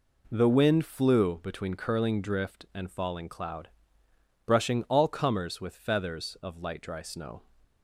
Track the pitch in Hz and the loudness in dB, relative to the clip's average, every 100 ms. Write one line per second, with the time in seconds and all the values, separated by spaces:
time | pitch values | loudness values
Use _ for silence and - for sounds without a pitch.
0 | _ _ _ 107 120 127 147 160 147 - | _ _ _ 2 4 6 6 4 0 0
1 | 131 123 92 85 95 - 95 92 - 113 | 4 6 4 0 -8 -6 -6 -4 -2 0
2 | 113 107 98 98 95 _ - 98 92 - | 0 0 0 -2 -2 _ -14 -10 -8 -6
3 | 92 87 85 - 85 80 - _ _ _ | -6 -6 -10 -8 -8 -8 -14 _ _ _
4 | _ _ _ _ - 117 - 120 - 135 | _ _ _ _ 2 2 2 -2 2 2
5 | 156 - 143 101 87 - 92 - - 107 | 2 0 0 0 -4 -8 -10 -10 -2 -2
6 | 90 80 - - 92 85 85 82 - 80 | -2 -8 -10 -10 -12 -8 -8 -8 -10 -12
7 | - 85 71 57 _ _ _ _ | -10 -12 -12 -14 _ _ _ _